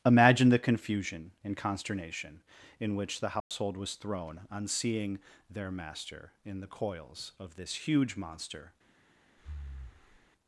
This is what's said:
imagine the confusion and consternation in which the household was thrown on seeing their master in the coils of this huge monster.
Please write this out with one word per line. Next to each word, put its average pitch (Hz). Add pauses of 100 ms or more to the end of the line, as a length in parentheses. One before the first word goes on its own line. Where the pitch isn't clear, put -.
imagine 123
the 123
confusion 101 (140)
and 101
consternation 87 (380)
in 104
which 101
the 107
household 101
was 98
thrown 87 (100)
on 101
seeing 107 (280)
their 95
master 80 (120)
in 98
the 95
coils 82
of 90
this 90
huge 135
monster. 80 (1700)